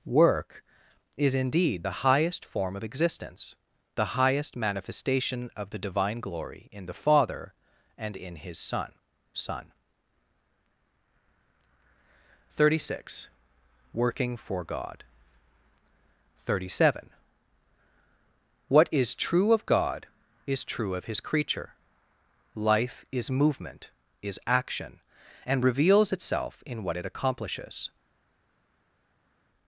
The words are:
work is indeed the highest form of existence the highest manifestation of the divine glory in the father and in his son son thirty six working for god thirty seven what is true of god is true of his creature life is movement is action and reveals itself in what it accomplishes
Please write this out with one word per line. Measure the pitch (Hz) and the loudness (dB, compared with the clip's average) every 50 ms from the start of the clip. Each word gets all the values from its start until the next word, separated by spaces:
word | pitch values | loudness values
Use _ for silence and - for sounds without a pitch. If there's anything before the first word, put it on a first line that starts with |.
| _ | _
work | - 120 143 170 147 98 78 - _ - - _ _ _ _ _ _ _ _ _ _ _ | 2 4 6 6 6 4 2 -4 _ -18 -20 _ _ _ _ _ _ _ _ _ _ _
is | - 147 139 127 | 0 0 2 2
indeed | 131 131 127 123 170 185 147 101 85 85 | 2 0 2 2 2 2 2 0 0 -4
the | 95 90 - - | -6 -4 0 2
highest | 131 131 143 160 175 175 - - | 4 4 4 2 0 -2 -6 -10
form | - - 107 95 92 95 | -8 -4 -4 -2 -2 -4
of | 98 | -6
existence | 110 110 117 131 160 170 - - - 64 - - - - - _ _ _ _ _ _ _ _ | -6 -6 -2 0 0 0 0 -2 -8 -12 -10 -12 -14 -14 -14 _ _ _ _ _ _ _ _
the | - 107 95 - | -2 -2 -2 0
highest | 127 131 131 135 143 147 - - | 2 2 2 2 0 -2 -4 -6
manifestation | 123 110 104 98 98 - - 107 - - 135 131 135 - - 131 120 123 117 _ | -2 -2 -2 -2 -4 -4 -2 -4 -2 0 0 0 0 0 -2 -4 -6 -8 -8 _
of | 107 101 101 | -8 -8 -8
the | - 101 | -8 -6
divine | 101 98 90 98 95 101 113 120 | -6 -2 0 0 0 0 -2 -4
glory | 113 101 85 82 76 67 - 85 - - | -6 -6 -6 -6 -6 -8 -10 -14 -18 -16
in | - 101 95 | -14 -12 -10
the | 85 | -10
father | - - - 151 151 147 127 90 78 69 82 - _ _ _ _ _ _ _ _ _ | -12 -2 4 6 6 6 6 2 -2 -8 -10 -12 _ _ _ _ _ _ _ _ _
and | - 110 107 101 | -8 -8 -8 -8
in | - 92 90 87 | -8 -10 -10 -10
his | 76 80 90 82 - | -10 -10 -6 -4 -2
son | - - 123 107 71 - - _ _ _ _ _ _ _ | -2 0 0 -2 -4 -6 -10 _ _ _ _ _ _ _
son | _ - - - 92 64 - - _ _ _ _ _ _ _ _ _ _ _ _ _ _ _ _ _ _ _ _ _ _ _ _ _ _ _ _ _ _ _ _ _ _ _ _ _ _ _ _ _ _ _ _ _ _ _ _ _ _ _ _ - _ _ _ - | _ -6 -4 -4 -6 -6 -8 -14 _ _ _ _ _ _ _ _ _ _ _ _ _ _ _ _ _ _ _ _ _ _ _ _ _ _ _ _ _ _ _ _ _ _ _ _ _ _ _ _ _ _ _ _ _ _ _ _ _ _ _ _ -20 _ _ _ 0
thirty | - 151 151 156 160 - - - - - | 2 4 4 4 2 0 -4 -4 -6 -8
six | - - - - - _ _ _ _ _ _ _ _ _ _ _ _ | -12 -12 -12 -12 -14 _ _ _ _ _ _ _ _ _ _ _ _
working | - 113 120 120 - - 123 123 123 | -2 0 0 0 2 0 -2 -2 -2
for | 113 - - 101 90 | -6 -6 -4 -4 -4
god | 85 - 82 69 58 50 50 - - - _ _ _ _ _ _ _ _ _ _ _ _ _ _ _ _ _ _ _ _ _ _ _ _ _ _ | -2 -4 -4 -4 -4 -8 -10 -14 -18 -20 _ _ _ _ _ _ _ _ _ _ _ _ _ _ _ _ _ _ _ _ _ _ _ _ _ _
thirty | - - 107 95 92 92 - - | -2 -2 -2 -2 0 -2 2 4
seven | 165 147 - - - - _ _ _ _ _ _ _ _ _ _ _ _ _ _ _ _ _ _ _ _ _ _ _ _ _ _ _ _ _ _ _ _ | 4 2 2 0 -14 -16 _ _ _ _ _ _ _ _ _ _ _ _ _ _ _ _ _ _ _ _ _ _ _ _ _ _ _ _ _ _ _ _
what | 135 147 170 - | 6 6 6 6
is | - 143 123 - - | 2 0 2 0 0
true | - - - - 175 196 214 | -4 -2 0 2 2 4 4
of | 226 214 - | 2 2 4
god | - 120 98 82 69 67 78 - - _ _ _ _ _ _ _ | 2 2 2 2 0 -4 -6 -10 -18 _ _ _ _ _ _ _
is | - 139 - | -4 -4 -4
true | - - - - 110 95 | -4 -6 -4 -4 -2 -2
of | 92 92 - | -2 -4 -4
his | - 110 - | -4 -6 -6
creature | - - - 151 143 - - - - - - _ _ _ _ _ _ _ _ _ _ _ _ _ _ _ _ | -4 -2 -2 -2 0 -2 -4 -6 -6 -10 -16 _ _ _ _ _ _ _ _ _ _ _ _ _ _ _ _
life | 107 107 107 107 107 120 127 - - - _ | 0 2 4 4 4 2 -4 -8 -16 -14 _
is | - 127 117 - | -4 -2 0 0
movement | 127 135 143 151 139 - 85 69 65 - - - _ _ _ _ _ _ | 2 4 4 4 2 0 -10 -12 -12 -16 -20 -20 _ _ _ _ _ _
is | - 101 92 - _ | -6 -4 -4 -4 _
action | - 123 127 131 - - - 82 64 - - _ _ _ - - - - - - | 0 0 0 0 -2 -8 -8 -8 -10 -12 -20 _ _ _ -20 -20 -20 -20 -12 -4
and | 123 135 131 | -2 0 4
reveals | 123 127 120 135 151 180 196 208 214 208 | 4 2 4 4 4 6 6 6 6 2
itself | 190 175 - - 104 73 65 - - - - | 0 0 0 0 2 0 -2 -4 -8 -12 -12
in | - 123 113 | -10 -8 -4
what | 101 87 82 | -4 -2 -2
it | 87 87 | -2 -4
accomplishes | 95 _ - - 131 127 - 113 92 - - - - - - - - _ _ _ _ _ _ _ _ _ _ _ _ _ _ _ _ _ _ _ _ _ _ _ _ _ _ _ _ _ _ _ _ _ _ _ | -6 _ -2 0 0 0 0 -4 -6 -6 -8 -8 -6 -6 -6 -6 -6 _ _ _ _ _ _ _ _ _ _ _ _ _ _ _ _ _ _ _ _ _ _ _ _ _ _ _ _ _ _ _ _ _ _ _